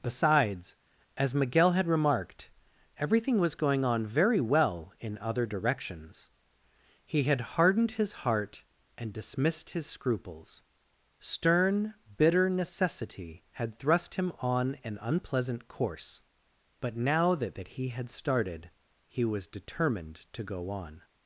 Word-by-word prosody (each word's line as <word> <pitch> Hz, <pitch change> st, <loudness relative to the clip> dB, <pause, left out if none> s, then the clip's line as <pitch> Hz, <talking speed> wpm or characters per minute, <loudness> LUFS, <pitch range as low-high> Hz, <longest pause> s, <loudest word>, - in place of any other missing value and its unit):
Besides, 120 Hz, -, +2 dB, 0.4 s
as 135 Hz, 0 st, 0 dB
Miguel 145 Hz, +6 st, +5 dB
had 185 Hz, 0 st, +2 dB
remarked, 150 Hz, -, +1 dB, 0.5 s
everything 225 Hz, -, +2 dB
was 170 Hz, -5 st, +2 dB
going 140 Hz, -4 st, +1 dB
on 115 Hz, -3 st, +1 dB
very 175 Hz, -, +3 dB
well 110 Hz, -, +2 dB
in 105 Hz, -2 st, -7 dB
other 115 Hz, +3 st, -1 dB
directions. 90 Hz, -6 st, -4 dB, 0.8 s
He 150 Hz, -2 st, +1 dB
had 140 Hz, -2 st, +2 dB
hardened 190 Hz, -, +4 dB
his 215 Hz, -2 st, -1 dB
heart 110 Hz, -5 st, -2 dB, 0.3 s
and 110 Hz, -3 st, -7 dB
dismissed 150 Hz, +9 st, -1 dB
his 170 Hz, -3 st, -3 dB
scruples; 90 Hz, -, -5 dB, 0.6 s
stern, 190 Hz, +6 st, +2 dB, 0.2 s
bitter 180 Hz, +4 st, +5 dB
necessity 170 Hz, -, -2 dB
had 115 Hz, -2 st, -6 dB
thrust 165 Hz, +7 st, +2 dB
him 180 Hz, -2 st, -1 dB
on 125 Hz, +1 st, 0 dB
an 110 Hz, -3 st, -7 dB
unpleasant 125 Hz, -2 st, -2 dB
course, -, -, -5 dB, 0.6 s
but 120 Hz, -2 st, -5 dB
now 160 Hz, +9 st, +3 dB
that 120 Hz, -, -4 dB
that 95 Hz, +6 st, -13 dB
he 130 Hz, 0 st, -3 dB
had 125 Hz, 0 st, -7 dB
started 95 Hz, -, -2 dB, 0.4 s
he 120 Hz, -, -2 dB
was 105 Hz, -5 st, -1 dB
determined 95 Hz, -, -4 dB
to 115 Hz, -, -7 dB
go 95 Hz, -2 st, -7 dB
on. 85 Hz, -6 st, -9 dB
130 Hz, 130 wpm, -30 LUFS, 105-165 Hz, 0.8 s, Miguel